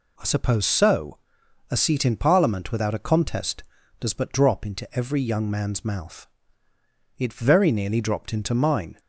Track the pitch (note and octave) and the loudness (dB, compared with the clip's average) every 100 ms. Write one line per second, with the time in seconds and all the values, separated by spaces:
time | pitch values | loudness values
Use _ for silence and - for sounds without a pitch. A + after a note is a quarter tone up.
0 | _ _ - C#3 - A2+ - - G#3+ A#2+ | _ _ -4 0 2 2 0 2 4 2
1 | D2 - _ _ _ _ _ - - D3 | -4 -14 _ _ _ _ _ -4 -2 0
2 | B2 A2 D3 F3+ C#3+ F#2 - A2 G#2+ A2 | 0 2 2 4 4 0 -4 -2 -2 -2
3 | - D#3+ E3 G2 - - - _ _ _ | 2 2 2 -2 -6 -10 -14 _ _ _
4 | A#2 - C3 C3 C#3 G2+ A2 F#2+ G#2 B2 | -8 -4 -4 2 2 2 -6 -10 -6 -6
5 | B2 C#3+ B2 G#2+ G#2 G#2 G#2 G2+ A2 G2+ | -4 -4 -2 -2 -2 -4 -4 -4 -6 -6
6 | D#2+ - - _ _ _ _ _ _ _ | -8 -18 -20 _ _ _ _ _ _ _
7 | _ _ B2+ - A#2 F3+ F#3+ A2 G2+ A2+ | _ _ -6 0 4 6 6 2 0 -2
8 | A2 F#2+ - A2 - A#2+ D3+ C3 E2 - | 0 -4 -4 -6 -2 0 2 0 -4 -14